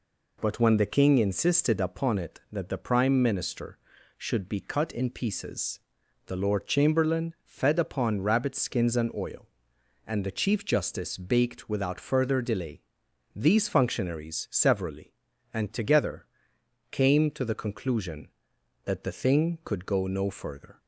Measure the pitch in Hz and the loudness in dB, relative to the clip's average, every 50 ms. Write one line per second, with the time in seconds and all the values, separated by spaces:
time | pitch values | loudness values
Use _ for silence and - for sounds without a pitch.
0 | _ _ _ _ _ _ _ _ - 107 - - 117 113 110 104 104 - - 143 | _ _ _ _ _ _ _ _ -4 -4 2 4 4 4 6 4 4 2 4 4
1 | 139 147 143 127 107 98 92 - - 175 170 - - - 110 92 95 87 _ - | 6 6 6 6 4 2 0 0 0 2 2 2 2 0 0 2 0 -4 _ -2
2 | 139 127 110 98 87 80 _ - _ _ - 101 92 95 98 92 _ - 123 123 | 0 0 0 0 -2 -4 _ -18 _ _ -6 -6 -4 -4 -6 -8 _ 0 2 2
3 | 127 135 139 131 127 120 101 92 - - - - 82 85 - _ _ _ _ _ | 4 4 4 4 4 2 2 0 -4 -6 -8 -10 -12 -12 -12 _ _ _ _ _
4 | _ _ _ _ - - 131 107 92 95 107 98 - - - 147 160 - - 113 | _ _ _ _ -4 -2 -2 -2 -2 -2 -6 -6 -6 -4 -2 -2 -2 -2 -2 -2
5 | 127 120 - - 131 - 123 - - - - - - - - - _ _ _ _ | -4 -4 -2 -4 -4 -4 -4 -4 -8 -10 -8 -8 -8 -8 -8 -12 _ _ _ _
6 | _ _ _ _ _ - 95 92 98 101 104 98 - - - 143 143 156 156 160 | _ _ _ _ _ -8 -4 -2 0 0 0 -2 -2 -2 0 2 2 4 2 2
7 | 160 156 160 165 165 165 - _ _ _ _ - - 139 160 165 160 - - 131 | 0 0 0 -2 -2 -6 -8 _ _ _ _ -2 0 2 2 2 -2 -2 -2 0
8 | 123 113 107 101 95 104 110 120 131 139 - - - - - 123 117 120 113 120 | 0 0 0 0 2 2 0 2 0 -4 -6 -6 -8 -2 0 2 2 2 2 0
9 | 117 113 - 107 95 80 73 - - _ _ _ _ _ _ _ _ _ _ _ | -2 -2 -2 -4 -6 -6 -8 -12 -16 _ _ _ _ _ _ _ _ _ _ _
10 | _ - 110 104 95 95 - - - 196 208 202 - - 123 101 - - - 101 | _ -4 -4 -2 -2 -4 -4 -2 0 0 0 0 0 0 0 0 0 -2 -6 -6
11 | 90 - - - 90 95 123 123 123 120 - - - - 107 101 95 90 92 - | -6 -6 -8 -10 -4 0 2 2 2 0 -2 -12 -6 -6 -4 -2 -2 -4 -6 -8
12 | - - 135 131 131 127 139 131 123 120 110 95 87 76 73 - _ _ _ _ | -6 -2 0 0 2 2 0 0 0 0 -2 -2 -2 -6 -10 -16 _ _ _ _
13 | _ _ _ _ _ _ _ 104 113 160 202 220 - - - 156 127 120 - - | _ _ _ _ _ _ _ 2 4 4 4 4 2 2 2 2 2 2 0 -4
14 | 98 87 85 78 78 80 80 - - _ - - - 139 123 98 95 82 73 76 | -4 -4 -4 -6 -8 -10 -10 -10 -12 _ -6 0 2 2 2 2 0 -6 -8 -10
15 | - _ _ _ _ _ _ _ _ _ - 113 107 - - - 107 113 147 151 | -16 _ _ _ _ _ _ _ _ _ -4 -4 -4 -2 -4 -6 0 2 2 2
16 | 117 85 76 76 _ _ _ _ _ _ _ _ _ _ _ _ _ _ - - | 2 0 -8 -8 _ _ _ _ _ _ _ _ _ _ _ _ _ _ 0 2
17 | 131 135 143 151 156 151 - - 131 110 110 - - 104 98 - - 131 123 110 | 4 4 6 4 2 0 0 -4 -4 -2 -2 -2 -4 -6 -6 -4 -2 0 0 0
18 | 90 87 78 76 87 - _ _ _ _ _ _ _ _ _ _ _ - 98 - | -2 -4 -8 -8 -12 -16 _ _ _ _ _ _ _ _ _ _ _ -4 -4 -2
19 | - 95 - - - 127 135 147 160 170 170 - _ - 107 90 - - 101 95 | -4 -8 -6 -2 0 2 2 4 2 0 -2 -6 _ -6 -6 -6 -2 -2 0 0
20 | 95 95 95 95 98 98 - - - 78 71 71 - - - _ _ | 0 0 -2 0 -2 -2 -4 -6 -10 -10 -10 -10 -14 -20 -20 _ _